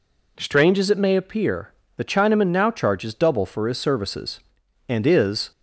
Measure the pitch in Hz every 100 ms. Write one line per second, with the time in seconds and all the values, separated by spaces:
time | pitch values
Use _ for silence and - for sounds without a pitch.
0 | _ _ _ - - 143 160 196 190 202
1 | 196 190 185 220 180 87 104 _ _ -
2 | 120 196 208 214 190 175 214 - 107 98
3 | 113 - 165 123 92 - 110 127 151 131
4 | 98 - 53 - _ _ _ _ - 113
5 | 117 175 101 107 - _